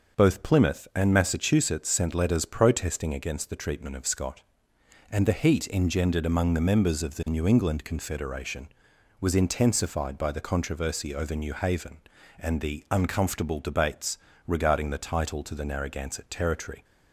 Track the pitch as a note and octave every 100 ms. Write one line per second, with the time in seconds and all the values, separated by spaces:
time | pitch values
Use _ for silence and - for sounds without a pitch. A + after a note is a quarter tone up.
0 | _ - G3+ - - D#3 E2+ - - -
1 | G2 G2 F#2 F#2+ - D3+ - D#2 - -
2 | E2+ E2+ F2 E2+ - - A#2 A#2+ F2 -
3 | D#2+ C#2 D#2+ D2+ - - - C#2+ C#2 C2+
4 | - - C2+ - _ _ _ _ _ -
5 | _ G#2 G2+ - D#3 D3+ - F#2+ F2+ F#2
6 | F2+ E2 E2 E2+ F2 D#2+ E2+ G#2+ F2+ D2+
7 | D#2 - D#2+ D#2+ F2 A#2+ F#2 D#2 - D#2+
8 | - C#2+ C#2 C2 B1+ - C#2 _ _ _
9 | _ _ F#2+ F#2 F2+ - A#2+ G#2 F2 -
10 | C#2 C#2 D2+ D2+ - F2+ - D#2+ D#2+ -
11 | D2+ C#2+ D#2 D#2 D2+ C#2 F#2 F2+ - D2+
12 | - _ - - E2 D#2+ D#2 D2 _ G2
13 | F2 - F#2+ - D#2+ D#2 D2+ D2 D2+ -
14 | - - _ _ - E2 D#2 D2 D2+ C#2+
15 | - E2+ D#2+ D2+ C#2+ D2+ D2 C#2 C#2 -
16 | C#2 - - - E2+ D#2+ - - _ _
17 | _